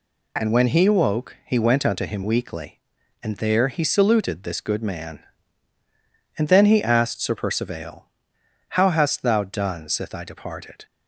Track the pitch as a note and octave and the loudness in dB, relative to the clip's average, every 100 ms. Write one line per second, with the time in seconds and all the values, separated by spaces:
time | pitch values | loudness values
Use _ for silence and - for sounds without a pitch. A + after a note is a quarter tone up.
0 | _ _ _ - A2 A#2 B2 D#3 F#3+ G#3 | _ _ _ -4 0 2 2 4 4 4
1 | B2 G#2+ - - _ B2 A2 C3+ A2+ G2 | 2 0 -6 -20 _ 0 2 2 0 -2
2 | F2 G2 F#2+ A#2 - E2+ D2 _ _ _ | -4 -4 0 -2 -2 -10 -10 _ _ _
3 | _ _ A2 G#2 A2 A2 C3 - D#3+ - | _ _ -8 -4 0 2 0 -2 -2 2
4 | G3+ A3+ - E2+ F#2+ - - G#2+ A2 E2 | 2 2 0 -6 -6 -6 -4 -2 -2 -6
5 | E2 D#2+ _ _ _ _ _ _ _ _ | -8 -12 _ _ _ _ _ _ _ _
6 | _ _ _ - D3+ F#3 G#3 A3 A2+ A#2 | _ _ _ -6 4 6 6 4 4 2
7 | A#2 - - A#2 G2+ - F#2+ E2 E2 E2+ | 2 -4 -6 -2 -4 -4 -8 -8 -10 -14
8 | _ _ _ _ _ _ _ - F#3+ D#3+ | _ _ _ _ _ _ _ 0 2 2
9 | D3 - B2+ G#2+ G2 G#2 G2 F2 D#2+ - | 0 0 0 0 -2 -4 -4 -4 -8 -8
10 | F#2 F2+ F2 E2+ F2 E2 - - - _ | -6 -8 -12 -12 -12 -12 -14 -20 -20 _